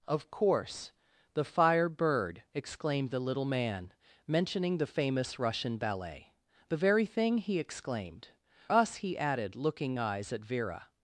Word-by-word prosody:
"Of 150 Hz, 0 st, -2 dB
course 205 Hz, -4 st, +1 dB, 0.4 s
'The 150 Hz, -, +2 dB
Fire 165 Hz, +1 st, +6 dB
Bird,'" 155 Hz, -, 0 dB
exclaimed 140 Hz, -2 st, -2 dB
the 130 Hz, -, -1 dB
little 130 Hz, +2 st, -2 dB
man, 115 Hz, -9 st, -2 dB, 0.3 s
mentioning 180 Hz, +3 st, +1 dB
the 150 Hz, -, +1 dB
famous 135 Hz, -5 st, -1 dB
Russian 115 Hz, -1 st, -1 dB
ballet. 95 Hz, -, -5 dB, 0.4 s
"The 165 Hz, -, 0 dB
very 205 Hz, +6 st, +5 dB
thing!" 225 Hz, +3 st, +2 dB
he 205 Hz, -4 st, -1 dB
exclaimed. 110 Hz, -, -7 dB, 0.4 s
"Us," 225 Hz, +1 st, +5 dB
he 190 Hz, -4 st, -5 dB
added, 120 Hz, -10 st, -1 dB
looking 135 Hz, 0 st, -2 dB
eyes 100 Hz, -3 st, -3 dB
at 110 Hz, -, -6 dB
Vera. 115 Hz, -6 st, -4 dB
140 Hz, 140 wpm, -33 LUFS, 115-170 Hz, 0.4 s, Fire